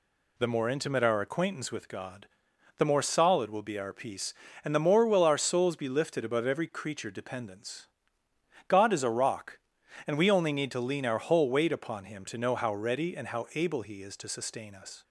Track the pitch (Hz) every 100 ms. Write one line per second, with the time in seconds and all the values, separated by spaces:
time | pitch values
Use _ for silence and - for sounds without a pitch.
0 | _ _ _ _ 120 117 113 139 143 135
1 | 117 107 101 - 190 170 113 107 - 104
2 | 92 95 - _ _ _ _ - 151 143
3 | - - 165 180 107 107 104 101 98 -
4 | 117 95 - - - - 151 151 165 214
5 | 233 202 165 143 - 175 180 156 139 135
6 | 160 - 110 117 120 139 165 - 160 147
7 | 110 98 - 127 113 92 - - - _
8 | _ _ _ _ _ - _ 185 226 175
9 | 127 113 131 90 - - _ _ _ -
10 | - 147 190 190 165 143 135 123 123 143
11 | 127 113 - 170 135 135 165 143 - 107
12 | 95 101 95 120 123 117 117 104 113 127
13 | 170 160 113 117 - 151 170 147 101 98
14 | 98 - 107 - - 120 107 95 92 -
15 | _